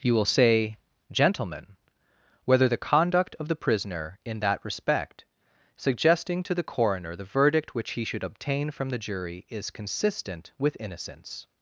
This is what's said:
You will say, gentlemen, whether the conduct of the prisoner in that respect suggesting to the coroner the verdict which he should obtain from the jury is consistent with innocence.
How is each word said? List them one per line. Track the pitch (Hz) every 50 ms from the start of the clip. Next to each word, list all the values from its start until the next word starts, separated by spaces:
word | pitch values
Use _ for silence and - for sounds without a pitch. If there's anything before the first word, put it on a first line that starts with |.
You | - 123 117
will | 110 104
say, | - - - 127 117 113 113 110 110 107 _ _ _ _ _ _ _
gentlemen, | 110 123 135 185 196 - 117 87 78 71 - - - _ _ _ _ _ _ _ _ _ _ _ _ _ _
whether | - 131 123 131
the | 120 117
conduct | - - - - 151 170 180 180 180 180 - - -
of | 156
the | 156 160
prisoner | - - 143 113 101 - 101 90 82 78 78 92 _ _
in | 117 113 110
that | 104 101 101 - _
respect | 110 - - _ - 151 110 76 _ - - _ _ _ _ _ _ _ _ _ _ _
suggesting | _ - 135 127 - - 160 170 165 - - 175 180
to | 175 - 180
the | 170 160
coroner | - - - 117 104 98 92 87 82 85
the | 87 98
verdict | 92 - 135 139 147 147 160 - - -
which | 117 110 -
he | - 120 113
should | - - 104 -
obtain | 90 - _ - 143 139 139 147 151
from | - - - 135
the | 131 117
jury | 107 - 101 92 92 85 87 87 - _
is | 120 107 95 -
consistent | _ - 107 98 - - - 208 - - - 104 90 82 - - _ -
with | 135 147 - -
innocence. | 113 98 90 - - - 80 80 87 - - - - _ _ _